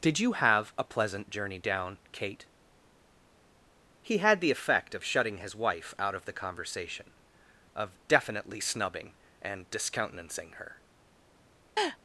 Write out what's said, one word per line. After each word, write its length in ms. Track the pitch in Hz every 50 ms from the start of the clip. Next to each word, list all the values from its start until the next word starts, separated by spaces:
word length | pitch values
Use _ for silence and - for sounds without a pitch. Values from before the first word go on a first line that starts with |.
Did 180 | - 160 151 156
you 120 | 220 247
have 420 | 220 - 143 120 107 107 110 - - -
a 40 | -
pleasant 460 | - - 117 110 104 95 98 104 -
journey 300 | - 104 101 98 95 90
down, 400 | - 107 95 95 92 92 101 - _ -
Kate?" 360 | - - 107 98 - - - - _ _ _ _ _ _ _ _ _ _ _ _ _ _ _ _ _ _ _ _ _ _ _ _ _ _ _ _ _ _
He 160 | - - 220
had 240 | 196 196 214 214 185
the 80 | 175 151
effect 460 | 123 - - - 131 95 - - -
of 80 | 95 -
shutting 340 | - - 135 120 110 101
his 160 | 92 98 98 95
wife 400 | 107 113 110 90 82 - - - -
out 160 | 98 101 98
of 100 | 92 -
the 80 | - -
conversation; 800 | - - 92 90 85 85 - - 98 87 85 - - - - - _ _ _ _ - - - - _ _ _ _
of 240 | - 107 95 - _ _
definitely 540 | - 151 139 - - 110 104 - - 107 107
snubbing 520 | - - - 120 104 92 - 80 - - - _ - - _ _ -
and 260 | 98 101 95 90 _
discountenancing 880 | - 107 - - - 123 107 - - 90 85 80 - - 87 82 -
her. 240 | - 87 - - - _ _ _ _ _ _ _ _ _ _ _ _ _ _ _ _ _ _ _ 427 403 311 - -